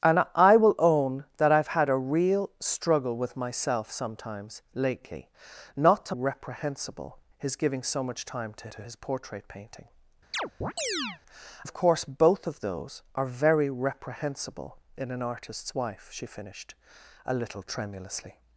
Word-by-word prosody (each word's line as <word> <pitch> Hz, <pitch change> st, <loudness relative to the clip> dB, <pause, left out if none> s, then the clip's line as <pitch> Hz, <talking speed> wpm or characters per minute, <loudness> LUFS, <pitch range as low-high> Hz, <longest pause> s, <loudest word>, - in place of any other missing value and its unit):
And 160 Hz, +2 st, +7 dB
I 195 Hz, +5 st, +10 dB
will 220 Hz, -2 st, +7 dB
own 145 Hz, -4 st, +3 dB
that 150 Hz, -1 st, +5 dB
I've 155 Hz, 0 st, +5 dB
had 155 Hz, -3 st, +3 dB
a 135 Hz, -1 st, +3 dB
real 175 Hz, +9 st, +1 dB
struggle 140 Hz, -8 st, +1 dB
with 125 Hz, +2 st, -5 dB
myself 125 Hz, -2 st, -2 dB
sometimes, 110 Hz, -2 st, -9 dB
lately, 125 Hz, -, -4 dB, 0.5 s
not -, -, +5 dB
to -, -, -4 dB
reprehensible 135 Hz, +2 st, -6 dB, 0.2 s
his 140 Hz, -2 st, -4 dB
giving 135 Hz, -4 st, -1 dB
so 135 Hz, +2 st, -1 dB
much 125 Hz, -2 st, -6 dB
time 115 Hz, -4 st, -7 dB
to 110 Hz, -, -14 dB
to 110 Hz, -1 st, -14 dB
his 120 Hz, +1 st, -13 dB
portrait 105 Hz, -5 st, -8 dB
painting. 100 Hz, +3 st, -17 dB, 1.8 s
Of -, -, -12 dB
course 170 Hz, -2 st, +3 dB
both 160 Hz, +6 st, +4 dB
of 155 Hz, -, -7 dB
those 95 Hz, -5 st, -7 dB
are 135 Hz, -, 0 dB
very 145 Hz, +3 st, +3 dB
reprehensible 135 Hz, +2 st, -6 dB, 0.2 s
in 135 Hz, -1 st, -7 dB
an 125 Hz, 0 st, -6 dB
artist's 120 Hz, -1 st, -7 dB
wife," -, -, -5 dB
she -, -, -9 dB
finished, -, -, -14 dB, 0.5 s
a 130 Hz, -, -2 dB
little 115 Hz, -5 st, -5 dB
tremulously. 100 Hz, 0 st, -8 dB
130 Hz, 140 wpm, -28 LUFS, 115-150 Hz, 1.8 s, I